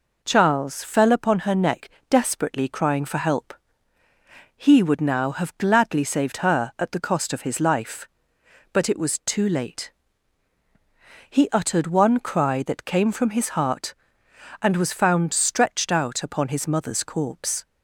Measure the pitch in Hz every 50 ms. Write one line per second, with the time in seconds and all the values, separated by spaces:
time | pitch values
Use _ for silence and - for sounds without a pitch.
0 | _ _ _ _ _ - - 226 185 156 143 139 139 139 - - - - - 220
1 | 220 226 240 233 - 226 214 190 - 202 196 190 185 156 - - - - _ _
2 | _ _ 269 254 240 - - _ - - - 135 135 131 - - 165 147 143 139
3 | 143 - - 151 147 160 147 - _ _ - _ _ _ _ _ _ _ _ _
4 | _ _ _ _ _ _ - - - _ _ _ - 277 294 262 190 151 147 143
5 | 151 143 131 127 131 135 143 - 175 - _ _ 196 190 214 233 226 _ - 151
6 | 143 - - 151 139 131 - - - 185 170 131 117 120 _ - 165 - - 180
7 | - - 190 160 - - - - - 131 120 - 156 165 151 120 113 - - -
8 | - _ _ _ _ _ _ _ _ _ _ _ _ _ _ 196 196 - - -
9 | 160 147 - - _ - - 208 202 208 180 139 123 - _ - - - _ _
10 | _ _ _ _ _ _ _ _ _ _ _ _ _ _ _ _ _ _ _ _
11 | _ _ - - - _ - 269 285 - - 208 170 - - 175 151 160 170 185
12 | 196 220 240 247 - - - 175 147 139 131 135 131 - - - _ - - 180
13 | 202 220 208 - 254 220 202 240 226 - - - 147 131 127 - - - - _
14 | _ _ _ _ _ _ _ - - - - - - 208 180 175 180 - - -
15 | 208 185 180 170 170 160 - - - - _ - 247 - _ - - - 180 165
16 | 143 120 120 - - - - 156 143 123 139 143 - 160 156 156 - 131 113 -
17 | - - - 165 147 123 147 _ - - - - - _ _ _